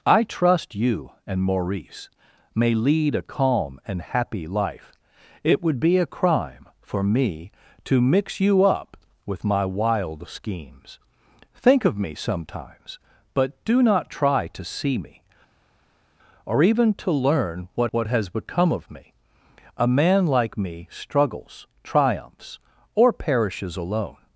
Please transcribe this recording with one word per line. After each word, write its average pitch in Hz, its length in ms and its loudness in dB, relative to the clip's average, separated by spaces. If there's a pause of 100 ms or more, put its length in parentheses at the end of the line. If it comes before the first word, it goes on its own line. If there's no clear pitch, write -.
I 185 180 6
trust 175 500 0
you 104 380 -2 (160)
and 95 160 0
Maurice 92 640 -2 (460)
may 117 180 2
lead 143 400 2
a 98 80 -2
calm 101 640 -2
and 92 160 -4
happy 101 460 -4
life. 92 460 -6 (500)
It - 180 2
would 156 180 -2
be 170 200 2
a 175 80 -2
crime 120 600 -2 (140)
for - 220 -4
me 101 480 0 (320)
to 127 180 2
mix 156 380 0
you 190 240 4
up 117 340 -2 (300)
with 98 160 -6
my 101 200 2
wild 95 640 -2
schemes. 69 720 -12 (560)
Think 262 320 4
of 110 140 2
me 82 160 -4
sometimes, - 840 -8 (380)
but 135 280 -2
do 247 200 2
not 208 260 2
try 139 380 0
to - 180 -12
see 139 320 -4
me, - 240 -10 (1200)
or 117 180 0
even 220 340 4
to - 160 -2
learn 123 600 0
what 117 180 -2
what 113 180 -2
has 110 200 0
become 147 460 0
of 85 160 -8
me. - 240 -18 (640)
A 123 100 2
man 175 380 4
like 127 320 0
me 85 340 -6
struggles, - 760 -4 (160)
triumphs, 110 760 -2 (340)
or 240 200 4
perishes 101 640 -2
alone." 92 440 -4 (140)